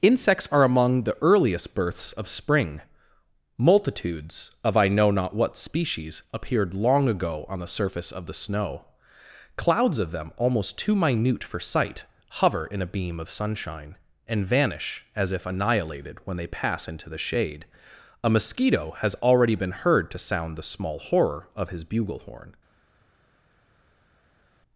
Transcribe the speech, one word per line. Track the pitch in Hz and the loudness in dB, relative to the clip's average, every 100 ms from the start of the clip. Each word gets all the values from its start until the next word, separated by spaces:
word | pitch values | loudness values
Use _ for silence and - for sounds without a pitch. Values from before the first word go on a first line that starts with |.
Insects | 196 254 - 190 - | 6 6 4 2 2
are | 147 | 4
among | 131 127 123 127 | 6 6 4 4
the | 110 - | 0 2
earliest | 160 202 127 87 - | 4 6 4 0 -4
births | - 87 - - | -2 -2 -4 -10
of | - 101 | -10 -8
spring. | - - 147 90 73 - _ _ _ _ _ _ | -6 2 2 2 -8 -16 _ _ _ _ _ _
Multitudes, | - 135 202 202 - 90 80 78 - - _ | 2 6 6 2 -4 -6 -6 -8 -12 -12 _
of | 113 | 2
I | 104 98 | 4 4
know | 101 104 | 4 4
not | 101 90 | 4 -2
what | 107 113 | 0 -2
species, | - 110 170 175 - 78 - _ | 0 -2 -2 -2 -4 -8 -12 _
appeared | - - 120 92 | -10 -2 0 0
long | 95 117 139 139 | 0 2 4 2
ago | 95 87 78 - | 0 -2 -4 -8
on | 95 | -8
the | 87 | -4
surface | - 98 - - | -2 -2 -2 -6
of | 92 | -6
the | 82 | -6
snow. | - - 101 92 69 - _ _ - - - - - | -6 -2 -2 -2 -6 -14 _ _ -20 -20 -20 -14 -2
Clouds | - 175 240 127 | 0 2 2 0
of | 85 | -2
them | 82 78 - | -4 -8 -2
almost | 123 120 95 - | 0 2 -2 -4
too | - | 0
minute | 208 160 117 113 - | 2 2 2 2 0
for | - 87 | -4 -6
sight | - 160 - - - _ _ | -2 0 -2 -6 -16 _ _
hover | - 190 85 80 | 0 2 2 -4
in | 101 | -4
a | 92 | -4
beam | 98 90 82 | -2 -4 -6
of | 82 | -8
sunshine, | - 107 107 - 80 73 - _ _ | -4 -4 -4 -8 -10 -12 -18 _ _
and | - 110 | -4 -2
vanish | 95 127 131 76 - - _ | 2 2 0 -4 -10 -10 _
as | 107 95 | -4 -2
if | 92 | -2
annihilated | 92 92 101 113 80 73 71 - | -4 -2 0 0 -2 -8 -12 -12
when | - 90 | -8 -6
they | 82 | -6
pass | - 120 85 - | -4 -4 -4 -6
into | 82 - | -8 -10
the | 78 | -8
shade. | - 120 90 73 - _ - - - _ | -4 -2 -2 -6 -18 _ -20 -20 -20 _
A | 117 | 2
mosquito | 110 - - 262 123 78 - | 2 2 0 2 2 -2 -4
has | 107 | -4
already | - 123 127 117 | 0 4 6 4
been | 104 95 - | 2 -2 -2
heard | 175 139 80 | 2 2 0
to | 90 | -4
sound | - 92 82 78 | -2 -2 -4 -4
the | |
small | - - 85 76 | -6 -4 -6 -6
horror | - 180 113 73 - | 0 2 2 -2 -10
of | - 95 | -8 -6
his | 87 | -6
bugle | 82 113 98 67 | -4 -2 -2 -6
horn. | - 58 - _ _ _ _ _ _ _ _ _ _ _ _ _ _ _ _ _ _ _ _ _ _ | -12 -16 -18 _ _ _ _ _ _ _ _ _ _ _ _ _ _ _ _ _ _ _ _ _ _